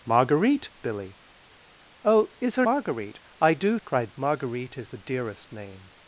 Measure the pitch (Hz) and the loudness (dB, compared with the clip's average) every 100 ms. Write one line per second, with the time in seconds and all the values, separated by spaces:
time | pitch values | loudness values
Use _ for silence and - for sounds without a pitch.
0 | 110 117 127 147 226 285 - - 123 104 | 4 2 4 2 2 0 -4 -10 -8 -8
1 | 95 - - - - - - - - - | -10 -16 -20 -20 -20 -20 -20 -20 -20 -2
2 | - 220 214 - 247 254 240 285 220 117 | 4 4 4 -2 -2 2 2 2 -2 -6
3 | 104 - - - 160 151 196 226 - 135 | -8 -14 -20 2 2 4 0 0 0 -2
4 | 113 - 139 147 135 123 127 139 113 117 | -2 -4 -2 -2 -4 -6 -8 -12 -12 -14
5 | - 127 117 98 - 110 101 95 95 - | -6 -4 -4 -8 -14 -14 -14 -18 -20 -20